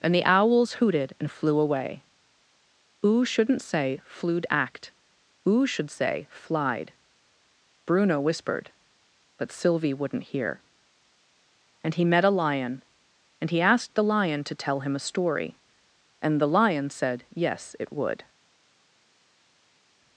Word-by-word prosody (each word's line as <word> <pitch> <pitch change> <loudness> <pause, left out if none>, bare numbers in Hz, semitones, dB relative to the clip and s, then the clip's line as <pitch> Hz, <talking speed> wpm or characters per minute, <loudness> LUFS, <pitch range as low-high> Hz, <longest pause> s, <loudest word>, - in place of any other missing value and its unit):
And 165 +2 +2
the 175 - +3
Owls 225 +6 +6
hooted 155 - +1
and 150 - -4
flew 150 0 0
away(" 150 -3 -1 1.0
Oo 225 +4 +5
shouldn't 240 +1 +2
say' 140 -4 -2
flewed;' 175 -1 -3
act - - -1 0.6
oo 235 +8 +5
should 155 - -3
say' - - -3
flied?' - - -3 0.9
Bruno 175 -2 +3
whispered. 160 +3 -2 0.7
But - - -6
Sylvie 165 -5 +1
wouldn't 140 0 -5
hear.)" - - -5 1.2
And 160 0 -2
he 175 0 +2
met 170 +2 +5
a - - +8
Lion. 140 -9 -1 0.6
And 165 - -3
he 170 0 +1
asked 230 +7 +4
the 215 - +4
Lion 200 -9 +1
to - - -7
tell 140 -1 -3
him 140 0 -3
a - - -4
story. 155 - -2 0.6
And 155 -1 +1
the 150 - +3
Lion 170 -5 +3
said' 125 -3 -4
yes/ 170 -1 -4
it - - -7
would. - - -4
165 Hz, 130 wpm, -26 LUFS, 145-195 Hz, 1.2 s, a